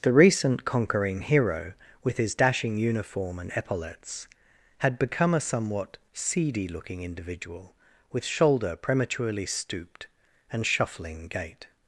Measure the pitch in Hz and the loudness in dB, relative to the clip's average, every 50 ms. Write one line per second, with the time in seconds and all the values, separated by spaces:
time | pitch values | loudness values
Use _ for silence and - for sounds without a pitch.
0 | - 131 123 139 170 196 180 - - 139 127 - - - - 123 110 - - 104 | 4 8 10 10 10 10 8 4 0 0 0 0 -2 -2 0 0 0 2 0 0
1 | 101 98 95 95 - - 151 147 123 98 82 80 82 87 - _ - - - _ | 0 0 -2 -4 0 2 4 4 4 2 -2 -4 -8 -12 -16 _ -20 -20 -20 _
2 | _ 131 - - 117 101 - - 131 127 127 - - 117 107 107 113 117 113 110 | _ -4 0 0 -2 -2 2 4 4 4 4 0 -2 -2 -2 0 0 0 0 -2
3 | 98 - - 98 95 90 90 90 87 95 - - - - 104 87 82 80 - _ | -4 -6 -6 -6 -6 -6 -6 -8 -10 -6 -6 -8 -4 -4 -6 -6 -6 -8 -12 _
4 | - - - - - _ - _ _ _ _ _ _ _ _ _ - 135 123 - | -14 -14 -14 -14 -14 _ -20 _ _ _ _ _ _ _ _ _ 0 0 2 0
5 | 139 120 - - 170 175 170 156 - - - 117 110 107 104 101 95 - - - | -2 -2 2 2 2 4 4 2 0 -2 -2 -2 -2 -2 -2 -4 -4 -6 -10 -20
6 | _ _ _ - - - - 185 165 151 120 107 95 90 85 82 - - 92 90 | _ _ _ -8 -6 -2 -2 0 0 0 -2 -2 -4 -4 -6 -10 -10 -10 -10 -8
7 | 90 87 87 87 85 87 90 85 - 85 85 90 95 - _ _ _ _ _ _ | -8 -8 -8 -8 -8 -10 -8 -10 -10 -12 -12 -14 -16 -18 _ _ _ _ _ _
8 | _ _ - 123 - - - - 165 151 139 123 107 87 82 - - - 131 131 | _ _ -6 -6 -4 -4 2 4 6 6 6 4 0 -4 -6 -4 -2 0 2 2
9 | 123 - - - 123 113 104 101 95 - - - - - - 87 87 _ _ - | 0 0 -2 -4 -2 -2 -2 -4 -4 -4 -6 -8 -6 -8 -8 -10 -10 _ _ -18
10 | - _ _ _ _ _ _ _ _ _ - 113 110 - - - 120 - - - | -18 _ _ _ _ _ _ _ _ _ -4 -4 0 0 0 0 0 -2 -4 -12
11 | 87 82 80 80 82 82 - 92 87 80 71 _ - - _ _ _ | -12 -12 -12 -12 -12 -8 -8 -8 -8 -8 -12 _ -20 -20 _ _ _